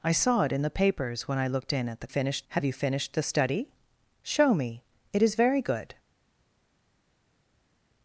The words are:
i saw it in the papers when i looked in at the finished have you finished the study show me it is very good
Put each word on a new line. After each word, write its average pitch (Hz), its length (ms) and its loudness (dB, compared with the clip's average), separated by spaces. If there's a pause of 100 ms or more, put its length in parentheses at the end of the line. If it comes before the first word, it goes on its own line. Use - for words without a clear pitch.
i 165 100 0
saw 240 280 2
it 139 100 2
in 139 120 0
the 151 80 -2
papers 143 560 -2
when 139 100 -2
i 131 100 0
looked 127 240 -4
in 127 160 -2
at 113 120 -8
the 120 80 -12
finished 135 440 -2
have 143 140 -2
you 131 80 0
finished 139 400 -4
the 156 100 -2
study 147 480 -2 (520)
show 285 320 4
me 120 280 -4 (300)
it 202 80 2
is 214 140 4
very 262 260 4
good - 340 -4 (2000)